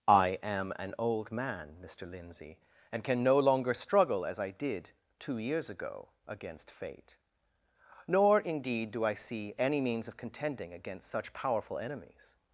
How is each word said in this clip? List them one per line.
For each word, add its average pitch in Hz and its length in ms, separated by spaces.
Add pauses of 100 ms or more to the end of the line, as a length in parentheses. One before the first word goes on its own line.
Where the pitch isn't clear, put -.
"I 95 340
am 98 360
an 95 200
old 113 340
man, 101 480
Mister 92 280
Lindsay, 85 520 (320)
and 113 120
can 123 180
no 131 160
longer 131 380
struggle 135 500
as 90 140
I 95 100
did, 98 440 (260)
two 131 180
years 131 320
ago, 55 400 (160)
against 95 460
fate; - 480 (880)
nor 202 320
indeed 127 540
do 110 120
I 110 80
see 107 460
any 139 240
means 117 260
of 110 80
contending 117 560
against 87 380
such - 240
powerful 110 440
enemies. - 580 (180)